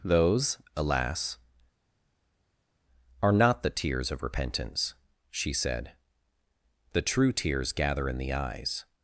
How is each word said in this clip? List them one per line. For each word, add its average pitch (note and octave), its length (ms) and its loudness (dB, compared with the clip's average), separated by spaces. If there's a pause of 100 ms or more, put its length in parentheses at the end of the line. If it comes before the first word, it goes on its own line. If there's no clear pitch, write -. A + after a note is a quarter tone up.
"Those, F2 540 4 (180)
alas, C#2 640 -2 (1800)
are G2+ 120 6
not A#2+ 280 4
the - 80 0
tears C2 400 -2
of C2 140 -6
repentance!" - 720 -6 (360)
she - 220 -6
said. B1 440 -6 (960)
"The E2+ 80 2
true C3 320 2
tears C2+ 400 -2
gather C#2 340 0
in B1+ 100 -2
the C2 140 -4
eyes. - 540 -6 (180)